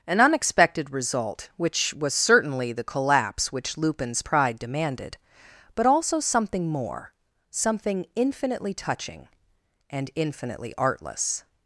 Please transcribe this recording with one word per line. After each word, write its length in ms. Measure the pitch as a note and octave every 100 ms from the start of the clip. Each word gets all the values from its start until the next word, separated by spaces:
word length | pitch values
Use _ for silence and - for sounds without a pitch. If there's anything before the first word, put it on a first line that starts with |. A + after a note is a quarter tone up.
| -
An 120 | F#3+
unexpected 680 | C4+ D#4+ - - E3+ - C#3
result, 600 | C3+ B2 C3 A2 - - -
which 360 | E3 - -
was 220 | - D3
certainly 580 | - - A#3 D3+ C3 B2
the 120 | A#2
collapse 680 | A2+ C#3+ C3+ C#3 G#2+ - -
which 260 | C3 - -
Lupin's 440 | D#3+ D3+ B2 A#2
pride 400 | - D#3 C3 A2+
demanded, 580 | A#2 C#3 D#3+ C3 - - _ _ - - _
but 100 | -
also 340 | A#3+ D4 - D#4+
something 480 | - A#3 G#3+ F#3+ E3
more, 460 | D3+ A2+ A#1+ - _ _ _ _
something 560 | - A3+ A3 G#3+ G3 E3+
infinitely 580 | - C4 - C4 B3 G3+
touching 540 | F#3+ - B2+ - D#2+ C2+ _ _ _ _ _ _
and 220 | C#3 C3+
infinitely 580 | - D#3 C#3+ B2 - A#2 -
artless. 680 | C3 - C#2+ - - - _ _